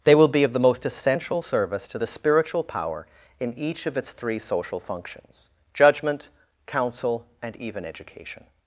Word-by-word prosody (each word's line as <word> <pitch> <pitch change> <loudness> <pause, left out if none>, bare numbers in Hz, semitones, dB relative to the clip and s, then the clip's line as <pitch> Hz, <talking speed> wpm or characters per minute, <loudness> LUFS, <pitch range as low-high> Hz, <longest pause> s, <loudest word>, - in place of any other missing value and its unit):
They 150 - +10
will 155 +1 +9
be 145 -1 +3
of 135 -4 +3
the 130 - 0
most 125 0 +4
essential 150 +5 0
service 100 - -2
to - - -9
the 115 - -2
spiritual 160 +4 +2
power - - -6 0.3
in 120 -2 -4
each 160 +2 -5
of 160 - -4
its 130 - -4
three 115 -2 -4
social 90 - -4
functions, - - -12 0.2
judgment, 145 0 +5 0.4
counsel, 120 -3 -2 0.2
and 115 -3 -9
even 115 -3 -9
education. - - -13
135 Hz, 165 wpm, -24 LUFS, 120-150 Hz, 0.4 s, They